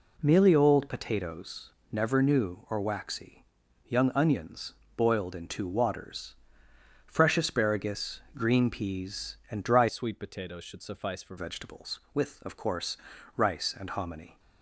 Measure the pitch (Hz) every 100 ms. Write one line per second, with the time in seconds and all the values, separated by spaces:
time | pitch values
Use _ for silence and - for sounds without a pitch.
0 | _ _ 147 175 196 151 147 143 139 127
1 | - 107 87 82 95 - - _ _ 104
2 | 113 131 135 143 95 92 - 107 101 98
3 | - - - - _ _ _ _ _ 117
4 | 131 139 160 110 80 - - _ _ -
5 | 117 110 92 85 82 - 92 101 117 85
6 | - - - - _ _ - - _ -
7 | _ - 160 170 160 - 107 107 104 101
8 | - - - 131 113 123 120 - 101 95
9 | 92 110 - - _ 107 95 123 117 -
10 | 117 101 101 - 92 87 - 90 - 101
11 | 101 92 - 90 82 - - - - -
12 | _ 143 139 - 98 - 110 87 - -
13 | - - - - 107 82 - - 95 -
14 | 87 80 - _ _ _